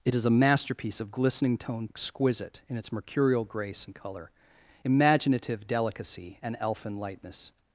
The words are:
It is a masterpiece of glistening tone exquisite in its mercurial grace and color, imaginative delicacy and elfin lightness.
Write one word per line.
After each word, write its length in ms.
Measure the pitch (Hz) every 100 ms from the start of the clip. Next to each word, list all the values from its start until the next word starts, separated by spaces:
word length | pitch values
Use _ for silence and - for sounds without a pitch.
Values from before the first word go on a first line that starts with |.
It 120 | -
is 100 | 123
a 60 | 117
masterpiece 680 | 117 135 143 - 131 110 -
of 120 | 104
glistening 480 | 117 131 - 131 120
tone 280 | - 113 113
exquisite 760 | - - - 131 117 90 - _
in 80 | 120
its 140 | -
mercurial 540 | 110 - - 135 123
grace 400 | 107 110 101 98
and 100 | -
color, 360 | - 101 95 82 _ _ _ _ _
imaginative 840 | 127 135 147 151 143 127 - 110 104
delicacy 720 | 117 113 - 107 - 90 98
and 140 | 117 113
elfin 360 | 110 110 110 101
lightness. 560 | 101 98 90 - - _ _